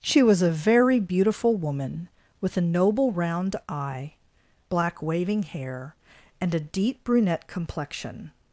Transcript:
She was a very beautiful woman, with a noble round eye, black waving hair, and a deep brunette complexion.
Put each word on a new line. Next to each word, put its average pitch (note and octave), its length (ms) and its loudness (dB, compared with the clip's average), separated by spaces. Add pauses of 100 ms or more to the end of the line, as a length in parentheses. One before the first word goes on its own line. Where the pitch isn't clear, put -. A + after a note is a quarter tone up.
She - 220 4
was G#3 180 6
a F3 100 4
very A#3+ 480 4
beautiful G3+ 560 2
woman, D3+ 540 -6 (320)
with F#3+ 160 -2
a F#3 40 2
noble G3 500 2
round F3 440 -2 (140)
eye, C#3 440 -8 (560)
black E3+ 340 -2
waving F3+ 400 -2
hair, C3 520 -10 (460)
and F3 140 -2
a D#3+ 60 0
deep F#3+ 420 -4
brunette A3 440 0
complexion. - 840 -10 (220)